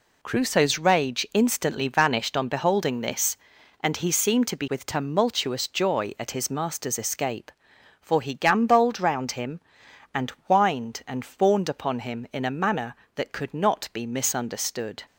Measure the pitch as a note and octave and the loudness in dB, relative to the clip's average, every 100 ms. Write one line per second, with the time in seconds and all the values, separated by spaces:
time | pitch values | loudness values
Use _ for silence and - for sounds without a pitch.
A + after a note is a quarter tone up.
0 | _ _ - A#3 B3+ F3 D3 - F3 F3+ | _ _ -4 -2 2 2 2 2 4 4
1 | C3+ A#2+ - G#3 A#3+ - D#3 A2+ C3+ C#3+ | 2 -4 0 2 2 2 -2 -2 0 2
2 | D#3 A#2 - C#3 B2+ C3+ E3+ G3 D3 B2 | 4 2 0 -2 -2 0 2 2 0 -2
3 | A2+ - - - _ _ - _ D#3 D3+ | -4 -2 -4 -4 _ _ -20 _ -4 -2
4 | F3 - - A#3+ A#3+ D3+ C#3 C3+ - D3+ | 0 0 2 2 2 -2 -4 -6 -4 -4
5 | C#3 D#3+ A#3 - C3 B2 - - F#3+ C#3 | 0 0 0 0 -4 -4 -4 -2 0 0
6 | G#2 - A#2 C3 - C#3+ E3 - C3 A#2 | -2 -6 -8 -6 -4 -4 -4 -6 -6 -4
7 | G#2+ - C3+ A2 - _ _ _ - _ | -4 -4 -4 -4 -12 _ _ _ -20 _
8 | - D#3+ C3+ B2+ E3 G3 A3+ A#3 A#3+ A#3 | 0 0 0 0 2 4 6 6 6 2
9 | F3+ C3+ B2+ - B2 D#3+ _ _ - - | 0 0 -4 -4 -6 -8 _ _ -20 -20
10 | - C3+ B2+ - - F#3+ G3+ C#3 A3+ - | -8 -6 -6 -8 2 4 4 2 -6 -10
11 | - B2+ - - G3 G3+ E3+ C#3+ C#3 B2 | -8 -8 -8 2 4 4 0 -2 -2 -2
12 | B2 A#2 B2 C3+ B2+ C#3+ F#3+ F3 A#2 - | -4 -8 -6 -4 -4 0 0 0 -4 -10
13 | _ - - - C#3 D3 G3+ - - A2+ | _ -8 -6 -6 -6 0 0 0 -6 -8
14 | A#2 B2 - C3 A#2+ G#2 - - A2 G#2 | -4 -2 -2 -2 -4 -4 -6 -6 -8 -10
15 | - | -16